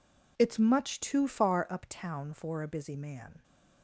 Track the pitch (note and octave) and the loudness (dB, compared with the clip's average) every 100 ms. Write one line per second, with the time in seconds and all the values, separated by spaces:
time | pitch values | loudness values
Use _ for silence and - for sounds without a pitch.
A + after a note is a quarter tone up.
0 | _ _ _ - A#3 - A3 C4+ - - | _ _ _ 2 2 6 4 4 2 -8
1 | - C#4 C#4 - G3+ F3+ - F#3 - - | 0 0 0 2 4 4 0 -6 -10 -10
2 | F3 D3 D3 D3+ D#3+ D#3+ D3+ D#3+ C#3+ C#3+ | -6 -6 -6 -8 -6 -6 -4 -8 -8 -8
3 | D3 C3+ A2 - _ _ _ _ | -10 -12 -16 -20 _ _ _ _